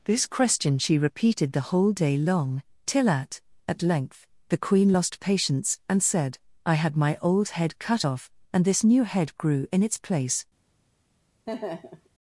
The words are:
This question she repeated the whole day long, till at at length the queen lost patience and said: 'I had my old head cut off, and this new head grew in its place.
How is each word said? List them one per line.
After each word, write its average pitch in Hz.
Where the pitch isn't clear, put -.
This 214
question 151
she 156
repeated 147
the 139
whole 185
day 147
long, 143
till 269
at 147
at -
length 160
the 165
queen 196
lost -
patience -
and 190
said: 139
'I 165
had 151
my 147
old 196
head 165
cut 226
off, 131
and 180
this 190
new 240
head 185
grew 143
in 190
its 226
place. 135